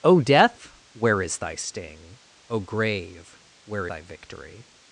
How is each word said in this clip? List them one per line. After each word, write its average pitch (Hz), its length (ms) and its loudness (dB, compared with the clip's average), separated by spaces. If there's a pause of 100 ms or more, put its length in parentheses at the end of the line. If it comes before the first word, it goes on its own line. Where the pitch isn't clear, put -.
"O 175 160 6
death, 143 540 2 (200)
where 107 280 2
is 85 180 -6
thy 82 180 -10
sting? 80 640 -14 (300)
O 113 120 -4
grave, 92 760 -6 (280)
where 104 220 -8
thy 82 140 -10
victory?" 80 680 -20 (240)